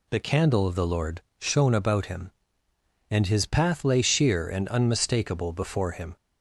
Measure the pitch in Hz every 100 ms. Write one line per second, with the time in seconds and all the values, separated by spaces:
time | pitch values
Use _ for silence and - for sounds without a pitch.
0 | _ 107 - 143 160 113 95 90 87 85
1 | 80 82 _ _ - 147 139 110 101 104
2 | - 92 90 _ _ _ _ _ _ _
3 | _ 107 95 107 104 - 170 170 135 127
4 | 120 - 147 90 82 95 95 120 120 113
5 | - 120 104 87 85 87 92 101 90 82
6 | 82 80 _ _